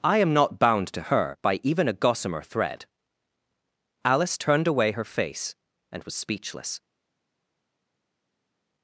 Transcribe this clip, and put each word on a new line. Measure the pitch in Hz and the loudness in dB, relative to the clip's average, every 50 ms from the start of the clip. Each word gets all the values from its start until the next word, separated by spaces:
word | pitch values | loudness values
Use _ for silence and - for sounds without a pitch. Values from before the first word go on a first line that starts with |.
| - | 2
I | 156 196 | 2 2
am | 220 196 165 151 | 4 4 4 4
not | 151 143 - 104 - | 4 4 2 2 2
bound | 120 120 113 104 92 - - | 4 4 4 2 0 -4 -6
to | 87 | -10
her | 80 - 143 113 85 69 71 _ | -2 0 2 2 2 -2 -6 _
by | - 101 98 87 - | 0 0 0 2 0
even | 135 160 170 170 | -2 0 2 0
a | 123 101 | 0 0
gossamer | - - - 117 - - 98 85 76 | 2 2 0 2 0 -4 -4 -6 -6
thread." | - _ - 113 98 73 - - - _ _ _ _ _ _ _ _ _ _ _ _ _ _ _ _ _ _ _ _ _ _ _ _ | -8 _ -4 -2 -2 -2 -4 -10 -16 _ _ _ _ _ _ _ _ _ _ _ _ _ _ _ _ _ _ _ _ _ _ _ _
Alice | 123 131 147 175 180 - | 2 2 2 2 -2 -4
turned | - - - 147 147 165 | -4 0 2 2 2 2
away | 170 151 127 110 107 | 0 2 2 2 2
her | 101 113 107 | 0 -2 -8
face, | - - - 98 76 65 - - - - _ _ _ _ _ _ _ | -6 -4 -4 -4 -4 -6 -10 -12 -12 -12 _ _ _ _ _ _ _
and | - 90 - | -14 -12 -12
was | 92 - | -10 -10
speechless. | - - - 107 92 - - - 67 - - - - _ _ _ _ _ _ _ _ _ _ _ _ _ _ _ _ _ _ _ _ _ _ _ _ _ _ _ _ _ _ _ _ _ _ _ _ _ _ _ _ | -10 -6 -6 -6 -6 -6 -12 -14 -12 -12 -12 -12 -12 _ _ _ _ _ _ _ _ _ _ _ _ _ _ _ _ _ _ _ _ _ _ _ _ _ _ _ _ _ _ _ _ _ _ _ _ _ _ _ _